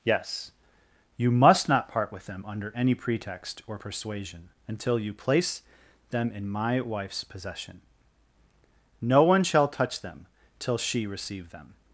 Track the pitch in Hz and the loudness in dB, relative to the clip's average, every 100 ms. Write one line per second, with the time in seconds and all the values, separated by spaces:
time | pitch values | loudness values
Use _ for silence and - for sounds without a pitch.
0 | 113 101 - - - _ _ _ _ _ | 2 0 -2 -14 -14 _ _ _ _ _
1 | _ - 120 120 143 185 - 135 - 113 | _ -2 2 8 8 8 4 0 2 -4
2 | 104 98 - 95 104 104 104 120 127 120 | -4 -8 -12 -12 -10 -8 -8 0 0 2
3 | - 113 - 90 - - - 104 104 - | 0 -4 -4 -10 -12 -14 -12 -10 -10 -10
4 | 107 104 95 85 85 _ - 110 123 120 | -8 -8 -10 -14 -20 _ -12 -6 -2 0
5 | 104 104 - 151 180 - _ - _ _ | -2 -4 2 2 2 -8 _ -20 _ _
6 | _ 120 120 104 101 104 113 127 117 107 | _ -4 -2 -4 -6 -2 0 0 -2 -6
7 | 98 - - 95 95 87 - 90 _ _ | -6 -10 -12 -12 -10 -10 -14 -18 _ _
8 | _ _ _ _ _ _ _ _ _ _ | _ _ _ _ _ _ _ _ _ _
9 | 120 131 165 185 180 156 143 - 127 - | 4 6 8 6 4 4 2 2 -2 -2
10 | 92 78 90 _ _ _ - 117 - 123 | -12 -14 -20 _ _ _ -4 -2 -2 -2
11 | 104 98 - 98 85 82 69 - _ | -4 -8 -10 -12 -12 -18 -20 -20 _